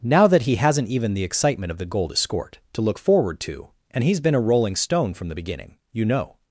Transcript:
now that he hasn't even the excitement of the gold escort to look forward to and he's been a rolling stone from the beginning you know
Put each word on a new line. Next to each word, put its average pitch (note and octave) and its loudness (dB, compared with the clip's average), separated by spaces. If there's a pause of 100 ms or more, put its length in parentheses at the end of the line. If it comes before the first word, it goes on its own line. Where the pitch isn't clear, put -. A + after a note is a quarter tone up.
now D#3 6
that F3 4
he B2+ 0
hasn't C#3 0
even A#2 -2
the G2 -2
excitement F#2 -2
of E2 -8
the F2+ -8
gold F2+ -4
escort - -6 (140)
to - -4
look A2 -2
forward C3+ 2
to - -12 (220)
and B2+ -2
he's F3 2
been D3+ 2
a B2+ 2
rolling A2+ 2
stone C#3 -2
from F2 -8
the D#2+ -8
beginning E2 -10 (160)
you A2 -2
know A2+ -2 (140)